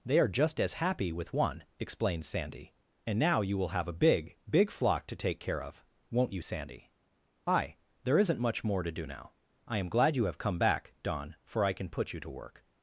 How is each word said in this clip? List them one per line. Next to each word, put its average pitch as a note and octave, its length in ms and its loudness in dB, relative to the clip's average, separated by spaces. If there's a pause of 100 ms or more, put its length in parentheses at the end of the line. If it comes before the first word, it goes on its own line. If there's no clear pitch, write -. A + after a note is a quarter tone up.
They B2+ 140 2
are D#3 100 6
just B2+ 320 0
as F#2+ 140 2
happy D#3+ 380 -2
with E2+ 220 -4
one," B2 300 0 (160)
explained F#2 460 -2
Sandy. D2 480 -6 (320)
"And G#2+ 140 0
now D3+ 220 4
you G2 160 0
will F#2 120 0
have F2 180 -2
a E2+ 60 -4
big, E2+ 440 2 (120)
big F#3 220 4
flock F#2 360 0
to - 80 -8
take F2 240 -2
care D#2 220 -4
of, C#2+ 220 -12 (260)
won't B2 240 0
you, F#2 80 -4
Sandy?" D2 540 -8 (520)
"Aye! D3+ 300 0 (300)
There C3+ 140 4
isn't E3 200 2
much A#2+ 240 0
more G2 200 2
to E2 80 -2
do D#2+ 140 -6
now. - 280 -12 (340)
I A2+ 120 -4
am F#2 100 -2
glad C3+ 260 4
you A#2+ 100 2
have E2+ 140 -2
come F#2+ 180 0
back, F#2 460 0
Don, D#2 400 -4
for G#2+ 220 0
I G2 80 2
can F2+ 160 -6
put - 240 -4
you D#2+ 80 -8
to - 80 -10
work." B1+ 340 -12 (200)